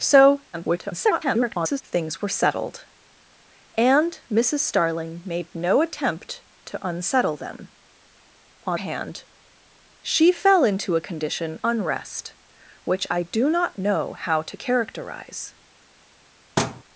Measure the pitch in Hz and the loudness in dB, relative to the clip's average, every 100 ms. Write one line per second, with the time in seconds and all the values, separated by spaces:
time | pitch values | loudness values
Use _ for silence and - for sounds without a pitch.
0 | - 277 277 285 _ 170 170 175 - 170 | 6 8 8 6 _ -8 -2 -2 -4 -2
1 | 453 330 294 202 240 185 165 277 - 175 | 0 0 0 0 0 -2 -2 -4 -2 -4
2 | 160 - 196 - 156 95 - - - _ | -4 -6 -6 2 0 0 -6 -10 -20 _
3 | _ _ _ _ _ _ _ - 247 277 | _ _ _ _ _ _ _ 2 4 4
4 | 339 - _ 214 247 285 - 202 165 165 | 2 -6 _ 0 2 -2 0 0 0 -2
5 | 165 165 175 170 180 165 175 247 320 - | -6 -8 -4 -4 -4 -4 2 2 2 0
6 | 247 165 - - _ _ - - 185 170 | -2 -2 -10 -16 _ _ -12 -8 -6 -4
7 | 180 262 190 151 - - - _ _ _ | 0 2 2 -2 -8 -12 -16 _ _ _
8 | _ _ _ _ _ _ - 170 196 131 | _ _ _ _ _ _ -4 -4 -4 -6
9 | - 170 - _ _ _ _ _ _ _ | -8 -10 -18 _ _ _ _ _ _ _
10 | - - 330 349 392 381 240 196 - 165 | -4 4 4 6 4 6 4 2 0 -2
11 | - 165 151 - 160 160 233 233 175 135 | -2 -4 -4 -4 -6 -2 -2 0 -2 -4
12 | - - - - _ _ - - - 185 | -6 -12 -14 -18 _ _ -20 -10 -2 -2
13 | - 180 170 220 277 339 349 - 190 180 | 0 -2 0 0 2 2 -2 -2 0 0
14 | 139 - - 160 156 - - 247 226 - | -2 -6 -2 -2 -2 -10 -2 0 -2 -8
15 | 87 - - - - _ _ _ _ _ | -10 -12 -12 -14 -14 _ _ _ _ _
16 | _ _ _ _ _ - - - - | _ _ _ _ _ -2 -2 -6 -20